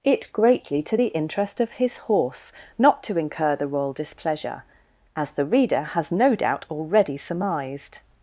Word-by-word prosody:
It 275 -1 +2
greatly 215 -10 +3
to 220 - -1
the 240 +2 +3
interest 200 +6 -3
of 235 -1 0
his 250 -1 -1
horse 140 - -1 0.2
not 280 +5 +5
to 205 -5 -3
incur 155 -2 0
the 145 - -3
royal 140 -1 -2
displeasure, 155 +2 -5 0.5
as 150 -2 -3
the 145 - -1
reader 245 - +3
has 155 +2 -3
no 240 +8 +5
doubt - - -1
already 155 0 +2
surmised. 145 -4 -5
165 Hz, 160 wpm, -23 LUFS, 145-220 Hz, 0.5 s, not